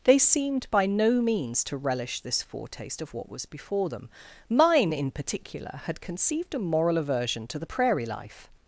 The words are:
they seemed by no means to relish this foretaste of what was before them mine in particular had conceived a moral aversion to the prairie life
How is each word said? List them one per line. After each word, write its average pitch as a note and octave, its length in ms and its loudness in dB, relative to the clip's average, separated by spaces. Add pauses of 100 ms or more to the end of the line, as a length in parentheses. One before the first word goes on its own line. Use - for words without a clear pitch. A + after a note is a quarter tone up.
they C4+ 140 8
seemed C#4 540 2
by G3+ 140 4
no A3 360 2
means F#3 440 0
to C#3+ 120 -6
relish C3 440 -2
this B2 200 -4
foretaste - 600 -10
of D#3 120 -10
what - 160 -10
was B2 160 -10
before F#3+ 440 -4
them A2+ 200 -10 (400)
mine C4+ 440 6
in C#3 180 -2
particular - 720 -8
had F3 180 -6
conceived D4+ 540 -4
a C4 40 -2
moral E3 380 2
aversion B2 500 -2
to D3+ 120 -8
the D#3+ 60 -6
prairie F#3 420 0
life G#2+ 440 -10 (180)